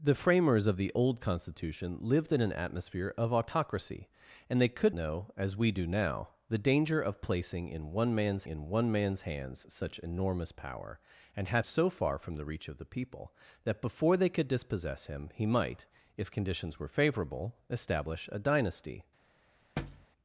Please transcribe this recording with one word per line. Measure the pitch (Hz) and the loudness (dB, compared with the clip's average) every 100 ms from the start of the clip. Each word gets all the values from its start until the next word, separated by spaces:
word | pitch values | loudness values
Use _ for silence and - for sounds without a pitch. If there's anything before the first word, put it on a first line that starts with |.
"The | 147 | 4
framers | 135 - 180 160 113 | 4 6 6 8 6
of | 104 92 | 4 2
the | 98 | 0
old | - 127 117 | 2 2 2
Constitution | - 87 - 78 80 76 87 87 | 0 -2 -4 -6 -6 -4 -6 -4
lived | 110 147 156 | 2 2 4
in | 143 | 2
an | 107 | 2
atmosphere | - 87 87 - 87 95 - | 0 -4 -4 -6 -4 -4 -2
of | 117 | 2
autocracy | 120 117 165 147 104 - - - _ - - _ | 2 2 -2 -2 -4 -6 -10 -12 _ -20 -20 _
and | 123 | 2
they | 123 | 2
could | - 214 85 | 4 2 2
know, | 80 80 101 - | -2 -2 -6 -2
as | 98 98 | -2 2
we | 117 | 2
do | 95 85 | 2 0
now, | 98 90 55 - _ _ | 2 2 0 -8 _ _
the | 113 | 0
danger | 131 143 156 156 | 4 4 4 0
of | - - | 0 -4
placing | - 90 87 90 85 | -2 -2 0 -6 -6
in | 80 76 | -6 -4
one | 92 120 110 | 0 2 2
man's | 104 98 - | 2 0 -4
in | 78 76 | -8 -2
one | 107 120 | 0 2
man's | 107 101 95 | 2 2 0
hands | - 73 65 64 - | -4 -6 -6 -10 -12
such | - 85 - | -8 -8 -6
enormous | 85 87 95 90 82 | -6 -2 0 0 -4
power, | - 69 58 50 60 _ - - - | -8 -10 -10 -12 -14 _ -20 -12 -6
and | 92 | 0
have | 117 | 0
so | - - 180 | 0 0 0
far | - 80 69 | 2 0 0
from | - 76 | -6 -6
the | |
reach | 73 78 - | -6 -8 -8
of | 69 | -12
the | 71 | -10
people, | - 127 78 - _ - - | -8 -8 -10 -16 _ -20 -6
that | 117 101 | -4 -2
before | - - 156 185 | -4 2 4 4
they | 180 | 4
could | 175 135 | 2 0
dispossess | 127 - 98 80 67 - | -2 -2 -4 -2 -6 -8
him | 71 76 | -8 -8
he | - 107 | -2 2
might, | 120 71 60 - _ _ - | 2 2 -4 -16 _ _ -8
if | 101 | -6
conditions | - 95 87 85 - | -2 -2 -2 -6 -8
were | 73 | -6
favorable, | - 147 123 76 65 95 - _ | 0 0 0 -4 -4 -8 -10 _
establish | 120 - 80 73 80 - | -6 -2 -2 -2 -6 -6
a | 107 | -4
dynasty. | 123 147 104 - - 58 - _ _ _ _ _ _ - - - - _ | 0 2 2 -2 -10 -14 -16 _ _ _ _ _ _ -8 -8 -14 -20 _